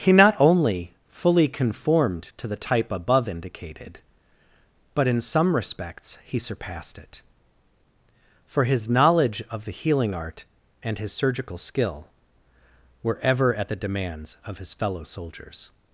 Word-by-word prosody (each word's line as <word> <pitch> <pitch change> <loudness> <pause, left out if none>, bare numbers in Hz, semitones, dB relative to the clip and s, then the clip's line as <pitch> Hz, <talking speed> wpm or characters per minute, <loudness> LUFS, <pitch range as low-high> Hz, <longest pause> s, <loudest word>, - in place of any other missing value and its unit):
He 190 - +5
not 195 +3 +10
only 125 - +4 0.2
fully 175 -3 +4
conformed 125 - 0
to - - -7
the 105 - -4
type 115 +1 -1
above 120 +7 +2
indicated 85 -2 -12 1.0
but 140 -3 +2
in 120 -1 +2
some 160 +7 +3
respects 110 - -5
he - - -4
surpassed - - -7
it, - - -15 1.3
for 140 - +1
his 125 -3 0
knowledge 135 -2 +4
of 110 -1 -8
the - - -9
healing 135 - +1
art 80 -1 -10 0.4
and 110 -2 -5
his 105 -1 -3
surgical 125 -9 -2
skill - - -2 0.9
were 115 - -2
ever 130 -1 +3
at 105 -2 -5
the 110 - -4
demands 90 -6 -6
of 100 -4 -10
his 95 -2 -5
fellow 95 -7 -4
soldiers. 85 +1 -10
115 Hz, 140 wpm, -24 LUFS, 95-140 Hz, 1.3 s, not